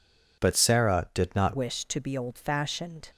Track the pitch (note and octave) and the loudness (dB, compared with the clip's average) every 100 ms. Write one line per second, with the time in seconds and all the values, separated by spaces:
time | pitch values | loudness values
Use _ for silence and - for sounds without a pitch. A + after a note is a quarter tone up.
0 | _ _ _ _ F#2+ - - A#2 A2+ F2+ | _ _ _ _ 0 4 4 4 4 2
1 | - - F#2 G2+ F#2+ C3 A#2+ - - D3+ | 0 -2 0 2 0 0 -4 -6 -8 -8
2 | C3+ C3+ B2 - - D3 D3 - F3 D#3+ | -6 -6 -6 -8 -4 -2 -2 -6 -10 -14
3 | - | -18